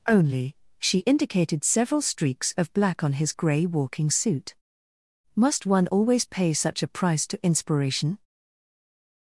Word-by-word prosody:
"Only" 145 - +2 0.2
she 190 - +2
indicated 190 - 0
several 245 - +2
streaks 145 - -1
of 175 -3 -2
black 200 -5 0
on 145 -2 0
his 150 +1 -1
grey 160 +1 0
walking 150 -1 -2
suit. 150 - 0 0.8
"Must 260 +2 +2
one 190 -2 +3
always 220 +6 +2
pay 180 -4 -1
such 160 +2 -1
a 160 - -2
price 160 -1 -1
to 200 -1 -8
inspiration?" 150 +1 0
170 Hz, 135 wpm, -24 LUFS, 150-205 Hz, 0.8 s, one